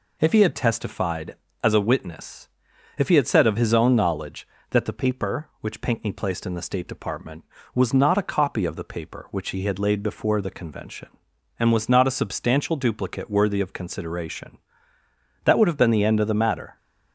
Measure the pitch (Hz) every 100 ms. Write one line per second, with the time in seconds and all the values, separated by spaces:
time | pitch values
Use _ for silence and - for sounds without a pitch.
0 | _ _ 160 214 190 - 120 - 104 -
1 | 87 82 80 - _ _ 117 107 104 131
2 | 90 - - - - _ _ _ _ -
3 | 135 165 127 165 120 104 113 113 123 120
4 | 90 78 76 85 - _ _ 120 - -
5 | 127 127 98 127 - _ 110 - - 117
6 | 107 - 101 90 - 90 - 95 87 -
7 | - 78 80 80 _ - - 123 120 135
8 | 143 185 - - 143 - 87 80 - 87
9 | 78 - - 98 - 95 101 95 104 104
10 | 101 - 107 107 92 - 80 - - -
11 | - _ _ _ _ _ 117 113 104 127
12 | 131 - 104 - 120 139 - 156 123 110
13 | 95 - 92 101 104 101 95 - 90 -
14 | 82 85 82 - - - _ _ _ _
15 | _ _ _ _ - 214 196 143 117 110
16 | 107 107 107 107 113 78 - - _ _
17 | _